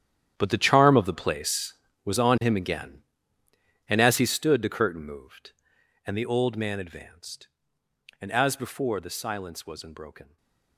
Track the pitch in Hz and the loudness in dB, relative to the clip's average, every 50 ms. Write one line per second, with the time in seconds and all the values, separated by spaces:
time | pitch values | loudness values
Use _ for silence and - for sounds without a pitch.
0 | _ _ _ _ _ _ _ _ 104 95 - 101 - - - 135 139 143 139 123 | _ _ _ _ _ _ _ _ -2 -2 0 0 2 6 6 8 8 10 8 6
1 | 92 95 82 - - 87 78 73 76 - - - - - - _ _ _ _ _ | 4 2 -6 -4 -4 -4 -4 -2 -4 -6 -6 -6 -6 -10 -14 _ _ _ _ _
2 | _ 101 98 117 120 120 127 117 117 120 110 98 87 90 85 78 78 76 73 71 | _ -4 -2 2 4 4 4 4 2 0 0 0 -2 -4 -6 -6 -8 -14 -20 -20
3 | _ _ _ _ _ _ _ _ _ _ _ _ _ _ _ _ _ - 104 107 | _ _ _ _ _ _ _ _ _ _ _ _ _ _ _ _ _ 0 2 6
4 | 117 123 123 - 123 113 - - - 156 147 120 104 107 - - 117 95 85 85 | 6 4 6 4 0 0 0 -2 2 2 2 2 0 -4 -2 0 -2 -2 -2 -8
5 | 76 73 71 69 65 65 - - _ - _ _ _ _ _ _ _ _ _ _ | -12 -12 -14 -16 -16 _ -20 -20 _ -20 _ _ _ _ _ _ _ _ _ _
6 | _ - 98 104 120 113 120 123 127 127 110 107 110 104 101 101 92 85 78 73 | _ -6 -4 -4 -2 -2 0 0 0 0 -2 -4 -4 -4 -4 -6 -8 -10 -14 -18
7 | 71 - - _ - - - _ - _ _ _ _ _ _ _ _ _ _ _ | -20 -20 -20 _ -18 -18 -18 _ -20 _ _ _ _ _ _ _ _ _ _ _
8 | _ - _ _ 101 101 104 120 135 139 135 - 123 - - - 139 123 107 92 | _ -20 _ _ -12 -4 0 0 0 0 -2 -4 -8 -10 -6 -6 -4 -4 -4 -4
9 | 85 87 - - - 113 104 101 95 87 82 - - - 78 76 - 85 78 80 | -6 -10 -12 -10 -8 -8 -8 -6 -8 -10 -12 -14 -14 -14 -14 -14 -14 -16 -16 -16
10 | 78 76 _ - 69 69 78 _ _ _ _ _ _ _ _ | -18 -18 _ -20 -20 _ _ _ _ _ _ _ _ _ _